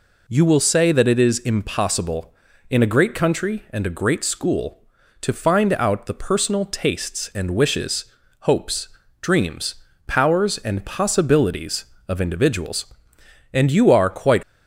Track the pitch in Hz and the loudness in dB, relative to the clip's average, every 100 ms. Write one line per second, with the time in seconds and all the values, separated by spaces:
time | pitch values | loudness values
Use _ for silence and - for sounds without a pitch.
0 | _ _ _ 120 165 151 - 165 170 143 | _ _ _ 2 4 4 4 2 4 4
1 | 120 120 120 117 127 110 - - 98 - | 4 4 2 2 -2 -2 -2 -4 -2 -2
2 | 85 82 - _ _ _ - 123 110 117 | -4 -6 -8 _ _ _ -2 2 4 4
3 | 123 - 165 170 190 214 - 107 95 85 | 2 0 -2 0 -4 -6 -8 -6 -6 -2
4 | 101 - - - 185 98 64 - _ _ | -2 -2 -4 -4 -2 -2 -4 -12 _ _
5 | _ _ - - 165 190 208 - 113 104 | _ _ -8 -2 0 2 0 0 0 -2
6 | - - - 196 - 202 196 - 151 110 | -6 -10 -4 -2 -2 -4 -4 -2 -4 -4
7 | - - - 101 92 90 143 - - - | -10 -10 -8 -6 -4 0 0 0 -6 -8
8 | - _ _ _ - 139 - - - - | -10 _ _ _ 0 0 -2 -10 -10 -20
9 | _ _ - 175 87 80 - - - _ | _ _ 0 0 0 -6 -10 -12 -20 _
10 | - 135 143 175 202 - 113 98 - - | -4 0 2 2 0 -4 -4 -6 -6 -6
11 | 101 - 147 151 104 82 82 - - - | -2 0 2 2 2 -2 -8 -10 -12 -20
12 | - 90 87 87 147 90 78 - - - | -8 -4 -2 0 0 0 -6 -10 -12 -20
13 | _ _ - - _ 131 139 160 233 117 | _ _ -20 -20 _ 0 2 4 6 6
14 | 95 - 135 110 - _ | 4 0 2 2 0 _